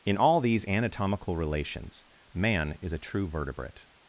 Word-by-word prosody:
In 100 0 +2
all 160 +10 +7
these 115 -3 +3
anatomical 100 -3 0
relations 75 -3 -4 0.3
man 90 -6 +1
is - - -5
a - - -3
true 100 -3 -3
vertebrate. 75 -6 -7
100 Hz, 145 wpm, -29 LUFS, 75-110 Hz, 0.3 s, all